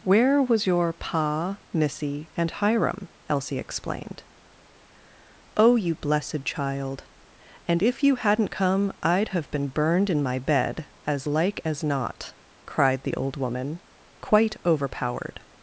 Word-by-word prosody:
Where 245 +9 +5
was 235 -5 +2
your 175 -2 +2
Pa, 165 +4 -2
Missy, 150 -1 -2
and 170 0 0
Hiram?" 205 -1 0 0.2
Elsie 140 -2 -1
explained. - - -7 1.3
"Oh, 230 +3 +7
you 180 -8 +1
blessed 150 -1 -2
child; 135 -1 -4 0.6
and 170 +1 +2
if 245 +5 +2
you 280 -1 +5
hadn't 215 -3 +2
come, 195 +1 +1
I'd 180 +6 +3
have 175 -6 -3
been 140 -1 -1
burned 160 +8 +2
in 150 -5 +2
my 130 -1 -1
bed, 140 +3 0 0.2
as 145 -1 -2
like 160 +7 +1
as 155 -1 -3
not!" 140 -5 -3 0.3
cried 135 -1 +2
the - - -2
old 135 +1 -4
woman, 130 +5 -4 0.4
quite 215 0 +3
overpowered. 140 -6 -1
160 Hz, 135 wpm, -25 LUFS, 140-200 Hz, 1.3 s, Oh